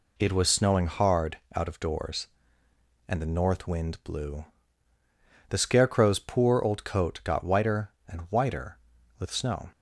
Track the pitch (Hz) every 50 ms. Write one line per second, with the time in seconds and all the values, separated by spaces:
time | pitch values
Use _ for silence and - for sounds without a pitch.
0 | _ _ _ _ 104 101 95 95 90 - - - 107 101 98 92 87 85 - -
1 | 104 98 90 85 80 78 - - _ _ - 85 85 87 85 - - 82 78 78
2 | - - - - - _ _ _ _ _ _ _ _ _ _ _ _ _ _ _
3 | _ - - 80 78 78 82 87 90 92 92 - - - 87 82 82 82 80 -
4 | _ - 82 76 73 73 73 76 78 - _ _ _ _ _ _ _ _ _ _
5 | _ _ _ _ _ _ _ _ _ _ - 98 - - - 123 127 127 - -
6 | 110 104 98 - _ - - 127 123 120 123 123 - 110 104 - - - - 101
7 | 87 80 - - - - 80 - - 87 95 101 107 110 107 104 104 - _ _
8 | _ - - 82 85 87 101 117 139 127 - 131 127 - - _ _ _ _ _
9 | _ _ _ _ 92 - - - - 127 101 - - - _ _